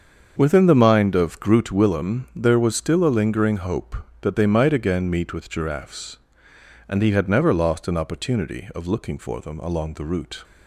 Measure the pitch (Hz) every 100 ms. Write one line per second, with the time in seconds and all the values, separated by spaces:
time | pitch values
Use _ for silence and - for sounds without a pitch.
0 | _ _ _ - 143 190 185 135 113 110
1 | 101 90 82 - 98 113 - 95 104 80
2 | 87 120 127 117 117 120 117 - - 170
3 | 170 117 107 107 107 104 92 71 - -
4 | - - 104 90 104 107 143 143 101 90
5 | 90 87 85 85 - - 80 71 - -
6 | - - _ _ _ - - - - 101
7 | 107 101 92 104 165 90 82 80 - 85
8 | 78 80 - 120 80 58 104 - 87 110
9 | - 73 - 60 - 78 85 85 80 78
10 | 76 87 - - - _